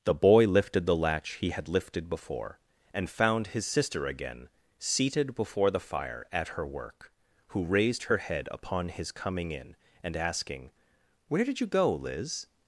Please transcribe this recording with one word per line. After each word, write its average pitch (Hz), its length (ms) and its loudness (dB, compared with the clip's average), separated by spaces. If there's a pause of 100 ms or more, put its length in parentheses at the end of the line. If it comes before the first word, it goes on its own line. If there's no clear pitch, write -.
The 87 120 2
boy 107 320 10
lifted 95 400 4
the 87 80 4
latch 80 380 -2
he 92 180 -4
had 80 180 -8
lifted 85 400 -2
before, 62 500 -8 (340)
and 92 180 -4
found 113 380 2
his - 180 -4
sister 82 400 -2
again 64 420 -8 (300)
seated 135 560 -2
before 101 360 2
the 92 100 -2
fire 64 500 -6
at 85 180 -2
her 80 160 -6
work. 65 460 -12 (380)
Who 92 160 -2
raised 104 400 2
her 107 140 2
head 73 340 -4
upon 90 360 -4
his 82 220 -8
coming 87 400 -4
in 67 240 -10 (260)
and 85 140 -6
asking: 80 560 -4 (560)
'Where 175 160 0
did 262 160 -2
you - 80 -2
go, 180 260 2
Liz? 71 540 -6 (220)